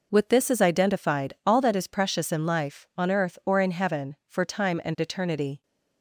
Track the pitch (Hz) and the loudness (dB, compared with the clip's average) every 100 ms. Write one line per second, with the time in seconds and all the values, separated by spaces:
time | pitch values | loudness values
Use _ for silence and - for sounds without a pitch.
0 | _ 208 - 240 - 240 185 170 196 196 | _ 0 4 2 2 2 4 4 2 0
1 | - 143 139 - - 240 262 202 - - | -2 -2 -4 -4 0 2 2 -2 -4 -4
2 | 190 - 160 160 160 165 143 - - - | -2 -2 -2 -2 0 -2 -4 -10 -16 -4
3 | 180 196 180 - - 196 190 175 190 151 | -2 0 -2 -4 0 2 0 0 -2 -2
4 | 135 147 _ - 180 - 196 170 - 160 | -6 -12 _ -4 -4 -2 -2 -2 -4 -4
5 | 160 - 180 151 139 143 _ _ _ _ | -4 -4 -4 -2 -4 -6 _ _ _ _